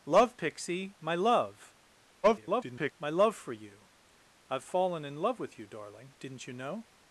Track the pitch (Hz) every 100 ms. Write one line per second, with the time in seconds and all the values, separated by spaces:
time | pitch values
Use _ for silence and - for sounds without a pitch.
0 | - 175 240 - 160 - - 180 190 -
1 | 156 170 214 226 104 107 - - _ -
2 | - _ 208 214 - 220 135 123 143 -
3 | 151 165 220 196 - 113 107 101 - -
4 | - - - _ - 131 - 180 185 170
5 | 143 143 208 233 139 - 101 113 104 104
6 | 135 - 135 131 - 123 131 202 226 _
7 | -